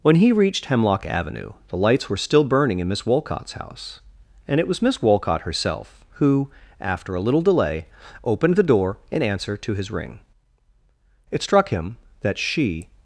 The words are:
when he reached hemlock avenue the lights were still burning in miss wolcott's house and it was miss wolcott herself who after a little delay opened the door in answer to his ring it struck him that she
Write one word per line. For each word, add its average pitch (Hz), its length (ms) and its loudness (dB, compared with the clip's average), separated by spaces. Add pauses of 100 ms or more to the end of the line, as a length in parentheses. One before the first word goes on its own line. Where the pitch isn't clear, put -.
when 156 140 6
he 214 160 6
reached 196 340 2
hemlock 110 400 2
avenue 57 480 -6 (140)
the 87 100 -8
lights 110 320 2
were 101 80 -2
still 147 260 2
burning 131 360 2
in 87 80 -2
miss 98 180 -4
wolcott's - 460 -2
house - 500 -14 (460)
and 143 120 0
it 165 80 -2
was 180 140 -4
miss 254 180 0
wolcott 101 420 2
herself - 640 -6 (100)
who 139 360 2 (300)
after 95 340 -6
a 90 80 -4
little 131 220 0
delay 95 420 0 (380)
opened 160 320 0
the 208 80 4
door 101 340 2 (140)
in 160 100 -2
answer 104 360 -4
to - 180 -6
his 98 160 -6
ring 82 280 -8 (1080)
it - 140 -6
struck 196 260 4
him 92 280 -4 (240)
that 98 180 -2
she 95 500 -4 (160)